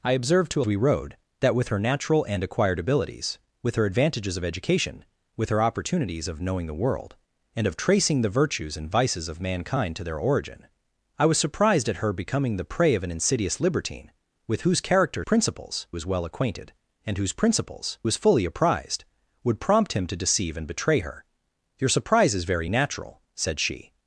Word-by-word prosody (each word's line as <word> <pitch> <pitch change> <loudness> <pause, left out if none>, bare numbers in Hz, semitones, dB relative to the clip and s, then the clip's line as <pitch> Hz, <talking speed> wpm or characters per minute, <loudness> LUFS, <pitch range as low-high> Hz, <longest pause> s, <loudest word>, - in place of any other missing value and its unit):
I 125 - +2
observed 155 +7 +3
to 145 - +1
We 105 -2 +1
rode, 100 - +1 0.2
that - - +3
with 125 -1 0
her 105 - -1
natural 140 +7 +2
and 100 -4 -3
acquired 95 - 0
abilities, - - -1 0.2
with 120 -1 -2
her 110 - +4
advantages 105 - 0
of 90 - -6
education, 95 - -1 0.3
with 110 -1 -2
her 105 -1 +2
opportunities 110 - -1
of 85 -4 -8
knowing 90 -2 -3
the 75 - -8
world, - - -3 0.4
and 110 - -1
of 95 -4 -1
tracing 180 -8 +3
the 110 - +1
virtues 95 - 0
and 80 +1 -9
vices 90 -10 +1
of 80 +2 -11
mankind 90 -3 -3
to - - -8
their 80 -2 -6
origin, - - -2 0.5
I 145 - +5
was 155 -1 +5
surprised 165 - +3
at - - -1
her 110 - -1
becoming 125 +3 -2
the 90 - -5
prey 165 -5 +3
of 95 -3 -2
an 90 - -5
insidious 80 0 0
libertine, - - -2 0.4
with 110 +3 -2
whose 175 -1 +3
character 185 0 +2
principles 220 +1 0
was 85 -1 -8
well 90 -2 -2
acquainted, 85 - -5 0.3
and 105 -3 -4
whose 100 -2 -1
principles, 220 +1 0
was - - +1
fully - - +4
apprised, - - 0 0.4
would 120 -3 0
prompt 210 0 +3
him 95 -5 -1
to - - -6
deceive 80 -3 +1
and 80 -2 -8
betray - - +1
her. - - -10 0.5
"Your - - +1
surprise - - +4
is 90 - -2
very 85 -1 -2
natural," - - -2
said - - -2
she. - - -2
105 Hz, 190 wpm, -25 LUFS, 90-150 Hz, 0.5 s, I